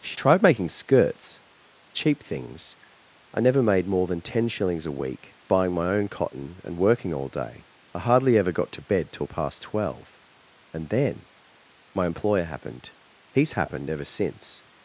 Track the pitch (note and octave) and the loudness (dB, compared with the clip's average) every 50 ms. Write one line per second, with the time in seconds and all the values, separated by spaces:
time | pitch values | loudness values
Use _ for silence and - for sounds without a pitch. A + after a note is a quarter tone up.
0 | - - - - - C3+ D#3 F#3 A3 F#3 C3 G#2+ F2+ D#2+ - - - - C3+ B2+ | -12 -10 -10 2 6 6 6 8 8 6 6 4 0 -4 -4 -8 0 4 6 6
1 | F#2+ - - - - - - - _ _ _ _ _ _ _ _ _ _ _ - | 6 4 0 -6 -12 -16 -16 -18 _ _ _ _ _ _ _ _ _ _ _ -2
2 | - D#3 C#3+ - - - E2 C2+ B1 A1+ B1+ - - - - _ - _ _ _ | 0 0 0 0 -4 -8 -8 -8 -8 -10 -12 -10 -10 -12 -12 _ -20 _ _ _
3 | _ _ _ _ _ _ - - A2+ B2+ C3 C#3 B2 A2 G2 F#2+ F2 F#2+ F#2+ F#2 | _ _ _ _ _ _ -2 2 2 4 4 4 4 4 4 2 2 2 0 0
4 | F#2 F2 F2+ E2+ - - - A#2 A#2 A#2 - - G#2 F#2 F2 D#2+ D#2 D#2+ C#2+ C2+ | 0 0 -2 -4 -6 -4 -2 -2 -2 -2 -2 -2 -2 -2 -2 -2 -4 -6 -6 -4
5 | C#2 C2 B1+ - - - - _ _ _ F#2+ F#2+ F#2 F#2 F2+ E2+ E2+ F2+ G2 G#2 | -6 -6 -6 -10 -14 -20 -20 _ _ _ 2 2 2 2 0 0 0 0 0 0
6 | G2+ G2 - - F2 - - C2+ C#2 D2 F2 F#2 - - E2+ E2+ F#2 G#2 A#2+ - | 0 -2 -4 -4 -6 -4 -4 -10 -12 -12 -14 -14 -12 -10 -2 2 4 4 4 2
7 | - F#2+ D#2 C#2 C2+ C2+ - D2 B1 A1+ A#1+ - - _ _ _ _ _ - F2 | 0 -6 -4 -4 -6 -6 -6 -6 -6 -6 -10 -18 -20 _ _ _ _ _ -10 -6
8 | F2 A#2 A#2+ B2+ C3 C3 A#2+ G#2+ F#2 F2+ E2 F2 - - - - - - G#2 F#2 | 2 2 2 4 4 4 4 4 4 2 0 -2 -4 -4 -6 -16 -4 -2 0 0
9 | D2+ - - - D2 - - - D2+ C#2 - - - - - G#2+ G#2 D#2+ B1 - | 0 -4 -6 -8 -8 -6 -4 -4 -4 -4 -4 -10 -12 -6 -4 -2 -2 -2 -4 -8
10 | - - - _ _ _ _ _ _ _ _ _ _ _ - D#2+ D#2+ D2+ G#2 B2 | -16 -20 -20 _ _ _ _ _ _ _ _ _ _ _ -10 -10 -6 -2 0 0
11 | C#3+ A2 C2 - - _ _ _ _ _ _ _ _ _ _ _ _ _ _ G2 | 0 0 -2 -6 -14 _ _ _ _ _ _ _ _ _ _ _ _ _ _ 0
12 | F2+ E2+ E2+ - - G#2 G#2 F#2+ E2+ E2 D2+ - - - A#1+ B1 - - - _ | 0 0 -2 -2 0 0 2 2 0 -2 -8 -10 -10 -12 -12 -12 -14 -16 -18 _
13 | _ _ _ _ _ _ _ C3 D3+ D#3 - - D#2+ - D2+ C#2 C#2+ D2 D#2+ D2 | _ _ _ _ _ _ _ 0 0 2 0 -4 -4 -2 -4 -8 -6 -4 -6 -6
14 | C#2+ - - - G2+ D#2 - - - - - - - _ _ _ | -6 -8 -4 -2 -2 -4 -4 -8 -12 -12 -12 -12 -16 _ _ _